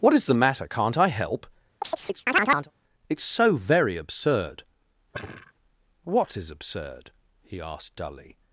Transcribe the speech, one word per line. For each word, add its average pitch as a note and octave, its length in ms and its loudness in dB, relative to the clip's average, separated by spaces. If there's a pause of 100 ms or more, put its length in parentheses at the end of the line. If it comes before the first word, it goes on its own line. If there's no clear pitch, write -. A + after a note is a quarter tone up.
'What A#3 140 8
is B3+ 100 4
the C3+ 80 4
matter? B2 320 2
Can't A2+ 320 0
I F#3 120 4
help? G#2+ 360 -4 (1600)
It's - 140 -2
so A3+ 320 4
very A2+ 420 2
absurd,' E2 680 -2 (1400)
'What G3 320 0
is D#2+ 160 -8
absurd?' C#2+ 600 -12 (300)
he F2+ 200 -14
asked D#2 340 -12
dully. C#2+ 400 -12 (160)